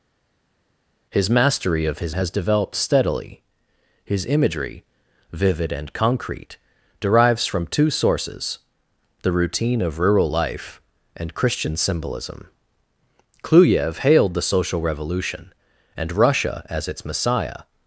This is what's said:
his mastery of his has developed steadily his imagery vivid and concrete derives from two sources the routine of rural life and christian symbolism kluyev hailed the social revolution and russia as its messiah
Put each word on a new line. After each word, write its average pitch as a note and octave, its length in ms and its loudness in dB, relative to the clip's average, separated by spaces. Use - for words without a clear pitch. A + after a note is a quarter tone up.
his F#2+ 200 0
mastery F#2+ 560 2
of D#2 140 -2
his D#2+ 160 -6
has F2+ 160 -2
developed G#2 460 -2
steadily D#2 640 -2
his G2 200 -2
imagery D#2+ 600 -2
vivid E2 400 0
and D2 200 -8
concrete - 640 -2
derives A#2 480 4
from F2 200 -2
two D3+ 220 0
sources - 680 -2
the F#2 100 2
routine A2 480 0
of D#2+ 180 -2
rural F2+ 320 2
life D2 540 -4
and E2+ 200 -6
christian F2+ 400 -2
symbolism D2 720 -6
kluyev F#2 540 6
hailed B2+ 360 4
the F2 80 0
social F2+ 380 0
revolution D#2+ 720 -4
and D#2+ 140 -4
russia G2 580 2
as D#2+ 200 -4
its - 180 -8
messiah E2 520 -4